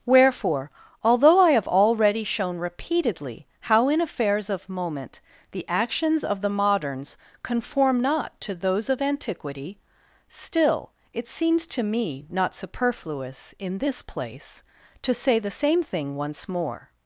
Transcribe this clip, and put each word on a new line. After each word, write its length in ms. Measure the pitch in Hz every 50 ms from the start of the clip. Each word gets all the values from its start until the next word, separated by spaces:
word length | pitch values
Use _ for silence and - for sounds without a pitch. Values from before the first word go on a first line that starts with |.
| _
Wherefore, 640 | 240 254 254 262 269 254 - - 180 151 135 135 151 _ - - - _ _ -
although 360 | 226 240 233 262 302 349 381
I 120 | 370 330
have 160 | 294 226 -
already 560 | - - 190 202 220 233 214 214 208 208 226 214
shown 340 | - - - 190 180 175
repeatedly 920 | 170 170 175 _ - - - 339 349 320 254 - - 147 131 113 - - _ _ _
how 280 | - - 220 220 247 277
in 120 | 302 320
affairs 480 | 339 - - - 226 202 202 214 196 -
of 200 | 202 170 - -
moment 520 | 185 185 180 170 151 143 131 - - - _ _ _ _ _ _
the 140 | - 196 -
actions 560 | - 175 185 226 233 - - 320 320 320 311 285
of 180 | - 202 190
the 80 | 190 202
moderns 680 | 202 202 202 208 202 190 156 139 135 131 139 - - _ _ - _ _ -
conform 580 | - 240 240 - - - 277 269 262 254 247
not 380 | 240 269 302 311 233 - _ _
to 140 | - - 190
those 340 | 170 185 190 185 202 214 -
of 120 | 262 247
antiquity, 760 | 277 277 285 285 - - 170 _ - 143 147 139 135 170 202 _ _ _ _ _ _ _ _ _ _
still 640 | _ - - - - - 330 320 247 143 98 - _ _ _ _ _ -
it 140 | - 240
seems 380 | - - - 330 330 330 330 -
to 160 | - - - 214
me 420 | 208 214 233 233 175 131 135 143 156
not 260 | 175 190 185 - -
superfluous, 960 | - - 175 - - 247 247 240 - - 160 151 139 131 127 135 - - - - _
in 200 | 196 185 185 190
this 220 | 262 285 254 -
place, 640 | - - - 160 127 117 113 139 - - - - _ _ _ _ _ _ _ _
to 120 | - - 247
say 260 | - - 277 233 226
the 120 | 202 202
same 320 | - - - 294 320 359 330
thing 320 | - - 165 143 139 139
once 320 | 143 147 147 147 - -
more. 440 | - 185 175 170 135 110 - - _ _ _ _